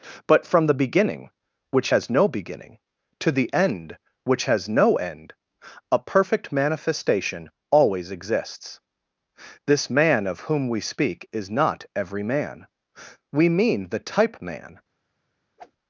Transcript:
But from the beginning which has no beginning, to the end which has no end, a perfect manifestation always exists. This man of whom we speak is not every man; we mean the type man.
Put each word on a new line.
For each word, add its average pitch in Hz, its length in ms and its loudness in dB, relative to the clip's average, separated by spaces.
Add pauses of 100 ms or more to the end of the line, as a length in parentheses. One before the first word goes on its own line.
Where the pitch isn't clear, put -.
(240)
But - 220 4
from 165 180 4
the 151 80 4
beginning 127 560 0 (400)
which - 220 0
has 113 200 2
no 156 200 4
beginning, 90 500 -10 (400)
to 160 140 0
the 131 200 0
end 98 440 -2 (260)
which 127 220 0
has 104 240 0
no 165 260 4
end, 82 380 -6 (580)
a 123 80 4
perfect - 540 0
manifestation 135 960 -2 (200)
always 98 380 4
exists. 95 720 -6 (840)
This 143 260 0
man 135 340 2
of 90 220 -4
whom 143 220 -2
we 113 100 -2
speak - 540 -6
is 101 180 -8
not 117 340 -2 (120)
every 101 260 -6
man; 107 440 -6 (680)
we 160 160 4
mean 170 400 0
the 110 100 -6
type - 420 -2
man. 87 380 -12 (1120)